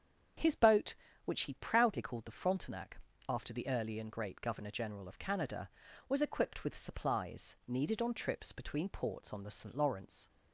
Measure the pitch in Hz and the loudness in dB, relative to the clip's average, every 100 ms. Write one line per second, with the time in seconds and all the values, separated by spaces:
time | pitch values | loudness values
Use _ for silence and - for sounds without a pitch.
0 | _ _ _ - 330 - 220 214 - - | _ _ _ 2 2 8 8 8 2 -10
1 | - - - - - 135 - 233 233 - | -20 -8 -4 -2 -2 -6 2 4 4 2
2 | - 120 113 - 180 190 - 95 - - | -4 -6 -6 -2 0 2 0 -4 -8 -14
3 | - _ - 123 - 120 139 127 110 110 | -16 _ -2 -2 -2 -4 0 0 0 -4
4 | 110 110 104 - 117 110 104 - 110 101 | -4 -4 -4 -2 -4 -4 -6 -4 -4 -4
5 | 92 - - 196 147 98 95 - - - | -10 -8 -4 -2 -2 -4 -8 -12 -20 -20
6 | - 262 294 - - - - - - - | -2 0 2 2 0 2 -4 -2 -4 -2
7 | 147 117 90 87 - - - 127 156 214 | 2 2 0 -2 -2 -2 -2 0 2 0
8 | 233 233 - - - - - 147 190 - | 0 0 -2 -2 -4 -6 -4 -2 -2 -2
9 | 117 95 - 101 101 - 107 123 147 98 | -2 -2 -8 -6 -2 -2 -2 0 0 0
10 | 101 - - _ _ | -4 -6 -6 _ _